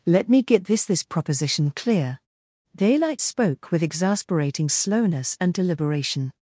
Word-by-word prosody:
"Let 180 +3 +4
me 260 +2 +6
get 225 -6 +2
this 215 +2 +1
this 190 -7 0
proposition 150 -2 -1
clear." 150 - -1 0.5
Daylight 270 - +1
spoke 190 - -1
with 170 -1 +1
exasperating 165 -3 -1
slowness 190 - 0
and 180 -1 +1
deliberation. 150 -6 -2
175 Hz, 130 wpm, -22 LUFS, 150-205 Hz, 0.5 s, me